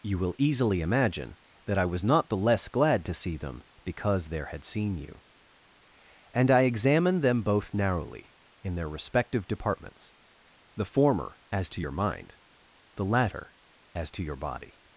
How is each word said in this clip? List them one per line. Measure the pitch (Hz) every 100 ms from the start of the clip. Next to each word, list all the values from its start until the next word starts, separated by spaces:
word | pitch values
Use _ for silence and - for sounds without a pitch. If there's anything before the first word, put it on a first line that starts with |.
You | 104 92
will | 90 -
easily | 143 131 117 92
imagine, | 80 123 120 78 60 - _ -
that | - 95
I |
was | 90 87
not | 101 156 -
the | 98
less | 110 113 -
glad | 117 156 117 82
to |
see | 85 90 78
them | 71 62 - -
because | - - 104 95 78
there | 80 71
had | 78
seen | - 107 104 87
you; | 65 - _ _ _ _ _ _ _ _ - - -
and | 117 127
I | 127
examined | 131 113 127 151 180 185
them | 139 120
both | 104 104 -
narrowly, | 101 98 87 65 60 - _ _ _
in | 95 87
their | 78
respective | 76 - 123 - 120 92
departments; | 104 110 - - - - _ _ _ _ _ _ -
the | 104
former | - 143 101 52 - _
as | 98 92
to | -
your | 76
mind, | 73 101 50 50 - _ _ _ _ _
the | - 98
latter, | 120 110 71 73 _ _ _ _ 87
as | 82
to | -
your | 78 69
body. | 76 62 65 - _